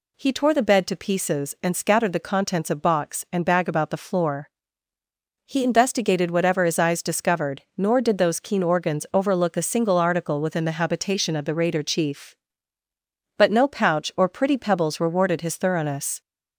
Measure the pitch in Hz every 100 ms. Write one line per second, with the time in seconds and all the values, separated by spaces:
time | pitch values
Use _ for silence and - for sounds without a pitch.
0 | _ _ 269 262 294 302 208 196 185 185
1 | - 190 - 147 143 - 185 180 - 214
2 | 220 170 - 190 196 180 - 147 175 156
3 | 147 - - 180 175 180 180 165 151 156
4 | - 185 160 143 151 _ _ _ _ _
5 | _ _ _ _ _ 269 254 233 254 -
6 | 208 180 175 175 180 185 170 165 170 170
7 | - 160 - 170 143 139 _ - 202 254
8 | 233 190 175 165 - 202 175 175 170 151
9 | - 190 196 180 175 - 170 233 220 180
10 | 170 175 - 147 156 170 160 160 165 165
11 | - 190 - 156 147 156 170 165 147 -
12 | 151 139 - _ _ _ _ _ _ _
13 | _ _ _ - 202 214 277 - 208 156
14 | - - 185 - 277 277 208 185 160 -
15 | 165 175 190 160 165 - 190 175 151 139
16 | - - _ _ _